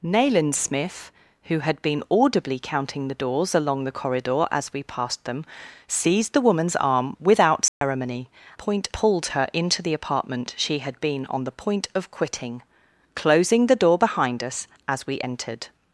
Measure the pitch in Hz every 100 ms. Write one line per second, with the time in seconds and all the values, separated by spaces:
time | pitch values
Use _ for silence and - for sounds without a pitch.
0 | 165 208 277 208 151 143 - 139 165 -
1 | - _ _ _ - 160 156 151 156 147
2 | - 202 269 202 139 131 - 147 139 143
3 | 135 135 131 135 180 170 147 139 135 -
4 | 135 127 127 135 165 143 - 139 - -
5 | 123 - - 127 156 - - - - -
6 | 165 196 226 285 247 165 170 - 139 127
7 | 131 - 165 220 165 - - _ 139 135
8 | 123 123 127 _ - - - 202 - -
9 | 220 185 - 143 135 170 175 - 175 156
10 | - 139 - 123 120 - - 147 127 123
11 | 151 139 131 135 131 - - 202 - 190
12 | - - 160 - 123 120 _ _ _ _
13 | _ - 156 156 180 233 240 247 170 175
14 | 165 - 131 120 120 - - _ - 131
15 | - 139 127 123 - 117 - _ _